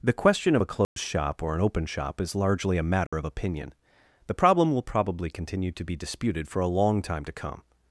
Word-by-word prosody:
The 120 - +4
question 190 -2 +5
of 130 - +5
a - - +3
closed - - -1
shop 70 +3 -2
or 80 -1 -2
an - - -2
open 100 -6 +1
shop 75 - -5
is 90 -3 -3
largely 95 -2 +1
a 80 - 0
matter 90 -2 0
of 80 0 -4
opinion. 75 -4 -6 0.5
The - - -3
problem 175 -3 +6
will 125 -3 +1
probably 95 -6 -2
continue 90 +2 -5
to 85 - -9
be 85 +1 -5
disputed 80 0 -4
for 95 - -4
a 90 - +1
long 100 +3 +3
time 80 -6 -5
to 80 - -9
come. - - -10
90 Hz, 230 wpm, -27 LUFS, 80-105 Hz, 0.5 s, problem